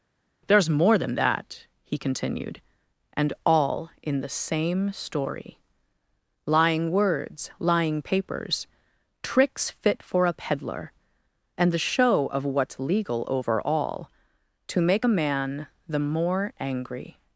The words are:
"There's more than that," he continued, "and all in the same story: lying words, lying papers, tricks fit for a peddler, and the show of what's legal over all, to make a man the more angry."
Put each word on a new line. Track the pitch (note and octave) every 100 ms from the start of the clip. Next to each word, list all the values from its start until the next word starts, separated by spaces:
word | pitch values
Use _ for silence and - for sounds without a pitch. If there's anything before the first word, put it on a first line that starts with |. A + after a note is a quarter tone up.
| _ _ _ _ -
"There's | G#3 D#3+
more | D3 F#3 G#3+
than | -
that," | B2+ B2+ - - - - _
he | _ D3
continued, | C3+ C3 C3 - - - _ _ _ _ _
"and | - D3+ - -
all | D#3+ C#3 - E3 _
in | D3+ C#3
the | C3+
same | - - D#3 E3 F3+ G3
story: | - - D3+ C#3 C#3 - - _ _ _ _ _ _ _ _
lying | - D#3 E3 D#3+ E3
words, | F#3 G#3 D3 - - - -
lying | E3+ E3+ E3 D3+
papers, | - F#3+ - - - E3 - _ _ _ _ _
tricks | - - C#4 - -
fit | - G3+ G#3
for | - F3+ F3+
a |
peddler, | - - C#3+ C3+ C2+ E3 _ _ _ _ _ _ -
and | F3+
the | E3
show | - - B3+ F#3 C#3
of | C#3
what's | C#3 C3+ C3 -
legal | C3+ G#3+ G3+ A#2+ -
over | C3+ B2 A2
all, | - D#3 C3+ G1+ - _ _ _ _ _ -
to | F#3
make | E3+ G#3
a | A#3+ G3
man | D3+ C#3 C3+ C#3+ D3+ _ -
the | D3+
more | D3 D#3 E3+ F#3 G3+ _
angry." | C3+ B2+ B2+ B2 - - _